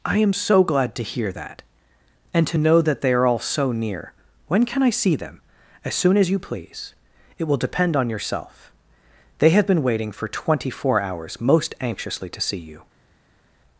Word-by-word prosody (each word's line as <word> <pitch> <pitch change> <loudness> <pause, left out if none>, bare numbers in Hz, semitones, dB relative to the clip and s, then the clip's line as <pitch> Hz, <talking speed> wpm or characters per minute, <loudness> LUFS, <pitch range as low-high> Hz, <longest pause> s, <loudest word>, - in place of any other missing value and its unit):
"I - - 0
am 210 -2 +3
so 200 -1 +4
glad 140 -7 0
to 120 - -4
hear 110 -1 -4
that! - - -12 0.7
And 165 -2 +3
to 165 - -1
know 160 +1 +5
that 155 -3 -1
they 130 -2 +2
are 125 +1 +3
all 120 -2 +2
so 135 +2 -1
near! 110 -6 -5 0.3
When 200 +10 +3
can 245 +3 -2
I 255 - +5
see 215 -7 +2
them?" - - -11 0.4
"As - - -4
soon 185 +2 +4
as 195 -3 +4
you 195 +1 0
please. 190 - -10 0.4
It 165 - -3
will 145 -2 +1
depend 170 +4 0
on 125 -3 +1
yourself. 110 - -7 0.7
They 160 +2 +7
have 205 +2 +4
been 180 -6 +3
waiting 110 -4 -1
for 110 +2 -7
twenty 145 +2 -2
four 130 -4 0
hours 90 -5 -7
most 150 +6 +2
anxiously 120 -3 -5
to - - -12
see - - -1
you." 80 -3 -15
145 Hz, 190 wpm, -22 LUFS, 115-180 Hz, 0.7 s, They